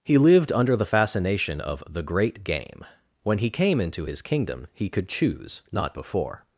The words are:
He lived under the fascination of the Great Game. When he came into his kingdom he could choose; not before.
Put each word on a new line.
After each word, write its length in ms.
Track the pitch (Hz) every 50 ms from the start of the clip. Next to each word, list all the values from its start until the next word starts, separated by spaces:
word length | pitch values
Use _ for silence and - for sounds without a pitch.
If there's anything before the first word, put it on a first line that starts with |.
| _
He 140 | - 147
lived 340 | 139 143 165 180 185 160 -
under 240 | - 117 127 123 127
the 100 | 107 104
fascination 760 | - - 107 110 104 - 104 90 95 101 98 - - 76 73
of 220 | - - 82 71 -
the 140 | - 78 87
Great 420 | 78 76 85 95 107 117 - - 98
Game. 400 | - 80 71 - - - 50 - - - _ _ _ _ _ _
When 140 | 104 107
he 140 | 98 117 117
came 280 | - - 185 202 180 123
into 260 | 90 82 - - 78
his 180 | 71 71 -
kingdom 460 | - - 147 151 113 71 62 62 71 - _
he 140 | _ 104
could 220 | 95 - 104 92 -
choose; 520 | - - 165 131 76 62 - - - - _ _ -
not 200 | 104 80 71 -
before. 520 | 69 - - - 98 76 62 - - _ _ _